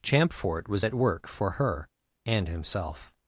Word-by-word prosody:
Champfort 140 - +3
was 100 0 +2
at 110 +3 +2
work 125 -2 +2
for - - -2
her - - -1 0.4
and 105 -6 +2
himself. 80 -2 -3
110 Hz, 145 wpm, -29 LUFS, 85-125 Hz, 0.4 s, Champfort